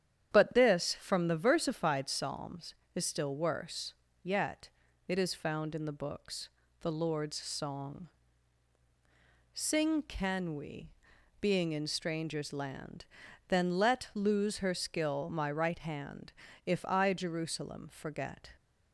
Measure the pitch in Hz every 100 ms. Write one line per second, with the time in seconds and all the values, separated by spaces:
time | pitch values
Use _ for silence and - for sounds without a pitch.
0 | _ _ _ 208 185 240 247 175 - -
1 | - 190 170 165 208 320 294 - 160 139
2 | 139 - 139 - - 175 - - _ 180
3 | - - 143 139 165 139 160 - - -
4 | _ _ 175 196 165 - - _ _ _
5 | - 180 180 - 165 156 156 160 151 147
6 | 143 - - - - _ _ _ 170 156
7 | 165 156 151 - - - 147 139 139 147
8 | 165 _ _ _ _ _ _ _ _ _
9 | _ _ - _ _ - - 311 311 311
10 | 294 - 190 190 175 147 147 - 160 -
11 | - - _ - 208 190 165 151 151 -
12 | 170 160 160 151 147 143 139 143 - -
13 | - - - - - 180 180 175 220 254
14 | - 208 202 208 208 - 190 180 - 175
15 | 156 139 165 165 147 147 165 175 165 143
16 | 139 50 - - - - - 175 - 190
17 | 196 185 175 165 165 - 147 - 160 -
18 | 156 147 135 - - - _ _ _